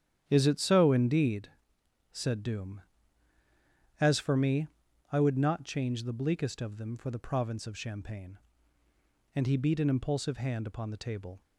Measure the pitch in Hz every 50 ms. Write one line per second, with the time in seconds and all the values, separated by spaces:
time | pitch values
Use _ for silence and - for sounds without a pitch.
0 | _ _ _ _ _ _ 143 143 135 147 143 - - - 190 185 175 147 131 127
1 | 123 120 143 160 151 123 107 101 101 - - _ _ _ _ _ _ _ _ _
2 | _ _ _ - - 135 120 107 104 120 110 101 92 95 98 101 - _ _ _
3 | _ _ _ _ _ _ _ _ _ _ _ _ _ _ _ _ _ _ _ _
4 | 151 151 143 - - - 139 131 135 135 135 143 156 151 _ _ _ _ _ _
5 | _ _ - 147 147 143 135 131 139 147 165 - 135 - - 147 131 123 123 117
6 | 117 123 117 117 135 151 170 - 143 120 - - 123 107 104 107 110 110 120 117
7 | - 131 117 117 - - 139 131 120 113 113 110 - 117 104 - - 120 104 104
8 | 95 - 110 101 92 90 98 - _ _ _ _ _ _ _ _ _ _ _ _
9 | _ _ _ _ _ _ _ 139 131 120 139 131 123 151 160 147 151 143 131 127
10 | - - 147 139 - 156 131 117 123 135 120 110 110 107 - - 113 107 107 -
11 | - 123 110 101 101 90 92 95 _ _ _